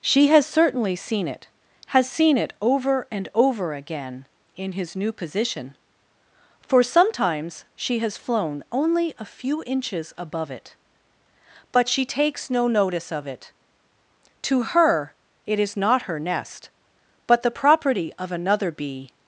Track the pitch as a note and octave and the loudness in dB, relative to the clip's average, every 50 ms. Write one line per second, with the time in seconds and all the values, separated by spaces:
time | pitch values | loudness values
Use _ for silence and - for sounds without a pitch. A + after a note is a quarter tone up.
0 | - - - C4+ C#4+ C#4 D#4 D4+ C4 - - D#4 E4 D4 - B3+ A3 G3 F3+ F3 | -2 2 4 6 6 8 8 6 6 4 2 4 4 4 2 0 -2 -2 -2 -4
1 | - - A3+ G#3 F#3 D3 - - - _ _ _ _ _ _ _ - - - C4 | -4 -4 -4 -2 -2 -4 -6 -8 -14 _ _ _ _ _ _ _ -14 2 2 2
2 | B3+ B3+ - - D#4+ D#4+ D4 A3+ D#3+ - - _ G#3 A#3 C4+ C#4 B3 C4+ C4+ C4 | 2 2 0 2 4 4 4 2 2 -2 -4 _ 0 0 0 2 0 0 -2 -2
3 | - _ A3 G3 F#3+ - - G#3+ B3+ C4+ B3 A3 F#3 D#3+ D3 C#3 C#3+ - E3 D3 | -4 _ -8 -8 -8 -2 2 4 4 4 2 -2 -4 -4 -4 -8 -8 -8 -8 -8
4 | C3+ C3 B2+ C3 C3 _ _ _ _ _ _ - F#3+ F#3+ E3+ F#3+ F3+ D#3+ - F#3+ | -6 -8 -10 -12 -14 _ _ _ _ _ _ -8 -8 -6 -4 -6 -6 -6 -4 -4
5 | G3 A3 A3+ - F3+ D3+ - G#3 A#3+ - - D3+ B2 C3+ C#3+ _ _ _ _ _ | -4 -4 -4 -6 -10 -4 -2 -2 -2 -2 -4 -8 -10 -12 -14 _ _ _ _ _
6 | _ _ _ _ _ _ _ _ _ _ _ _ - _ C4+ B3 B3 - - E4+ | _ _ _ _ _ _ _ _ _ _ _ _ -4 _ 4 4 4 6 4 4
7 | F#4 A4 - - A3+ F3+ D#3+ D3+ D3+ E3+ - - - _ _ - - - B3 A3+ | 4 4 2 0 0 0 0 -2 -6 -8 -10 -14 -20 _ _ -10 -4 -4 -2 -2
8 | A3+ G#3+ - - - - A#3+ A3 F3+ D#3 D3 D3 - _ - C4 D4+ E4 E4+ E4+ | -2 -4 -4 -8 -6 -2 -2 -2 -2 -2 -4 -8 -10 _ -4 -2 0 0 0 0
9 | E4+ E4 - - G#3 - - - - C4 D4 D#4 - - C4 C4 B3 - G#3 E3 | -2 -2 -6 -10 -16 -16 -14 -8 -4 -4 -4 -4 -4 -4 -4 -4 -4 -4 -6 -6
10 | D#3 - - - F3+ D#3 F3+ D#3+ D#3+ C#3 C3+ A2+ _ - - _ _ _ _ _ | -6 -8 -10 -12 -10 -6 -6 -6 -6 -6 -8 -12 _ -20 -20 _ _ _ _ _
11 | _ _ _ _ _ _ _ _ _ _ - - _ _ - B3 A#3+ A#3+ - - | _ _ _ _ _ _ _ _ _ _ -20 -20 _ _ 2 2 2 2 -2 -2
12 | C4 - - C4+ D4 D4+ D4 - - - B3+ B3 A#3+ A#3+ A#3 G#3+ G3 F#3 F3+ E3 | -2 -4 0 0 0 0 -2 -6 -8 -2 -2 0 0 2 2 2 2 2 0 -4
13 | - - E3+ D3+ C#3 C#3+ C3 - - - _ _ _ _ _ _ _ _ _ _ | -6 -6 -8 -8 -6 -8 -12 -12 -16 -20 _ _ _ _ _ _ _ _ _ _
14 | _ _ _ _ _ _ _ _ - - C#4 B3+ A#3 - - E4+ E4+ C4+ F#3 D#3 | _ _ _ _ _ _ _ _ -4 0 0 0 0 2 4 4 4 6 4 2
15 | C#3+ D3 _ _ _ _ _ _ _ - G#3+ G3+ G#3 G3+ - G3+ G3 G#3 B3 B3+ | -2 -6 _ _ _ _ _ _ _ -4 0 0 0 -2 -2 -2 2 2 2 2
16 | - - E3+ D3+ D3+ E3+ F3 C#3+ A2 - - - - - _ _ _ _ _ _ | 0 -4 -6 -4 -2 -2 -2 -4 -4 -8 -16 -20 -20 -20 _ _ _ _ _ _
17 | _ _ _ _ _ - F3+ F3+ - A#3+ A#3 - - C#4+ D#4 D#4 - C#4+ B3+ G#3 | _ _ _ _ _ 2 2 2 2 -4 -4 2 4 4 4 4 2 -2 -2 0
18 | E3 D3+ - - F#3 F3 F3+ E3+ F3 F#3 G#3 G3+ G#3 F3 D3+ - D3 C#3+ C3+ C3 | -4 -6 -6 -10 -8 -6 -6 -4 0 0 0 0 0 -4 -4 -4 -8 -8 -8 -10
19 | C3+ C3 _ _ _ | -12 -16 _ _ _